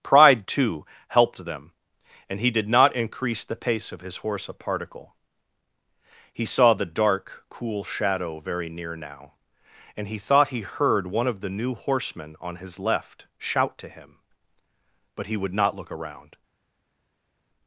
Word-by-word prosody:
Pride, 135 -7 +9
too, 110 - 0 0.2
helped - - +3
them - - -9 0.6
and 95 - -4
he 125 +3 +4
did 110 -3 -1
not 130 +4 +7
increase 120 0 -3
the 115 - -7
pace 115 -3 -2
of - - -11
his 90 +1 -9
horse 105 -2 -5
a - - -10
particle. - - -7 1.2
He 115 - -4
saw 120 +1 +6
the 110 - -3
dark, 95 +2 -1
cool 110 -4 -6
shadow 90 -7 -2
very 85 +2 -5
near 85 0 -8
now, 75 -2 -14 0.6
and 105 -1 -6
he 110 +1 -6
thought 140 +8 +5
he 125 -4 -5
heard 100 -2 0
one 115 +7 -1
of 110 -6 -2
the 100 - -5
new 115 +6 -3
horsemen 110 - -4
on 90 -1 -8
his 95 0 -11
left - - -3
shout - - 0
to - - -12
him. - - -21 1.0
But - - -6
he 110 - -3
would 95 -3 -4
not 100 -1 +2
look 95 -3 -12
around. 75 -4 -11
100 Hz, 160 wpm, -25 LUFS, 90-120 Hz, 1.2 s, Pride